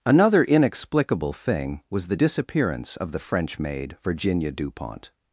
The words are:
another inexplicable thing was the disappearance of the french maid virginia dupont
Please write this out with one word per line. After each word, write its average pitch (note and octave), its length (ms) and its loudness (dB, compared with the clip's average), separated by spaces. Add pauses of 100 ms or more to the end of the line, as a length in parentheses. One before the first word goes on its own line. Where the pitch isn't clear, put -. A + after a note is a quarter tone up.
another F#3 400 6
inexplicable C3+ 880 0
thing D2 500 -4 (100)
was F#2+ 160 -4
the G2 80 0
disappearance F2+ 840 -2
of F2 160 -8
the D#2 80 -6
french E2+ 400 -4
maid C#2+ 460 -6
virginia E2+ 480 0
dupont C2+ 580 -8 (220)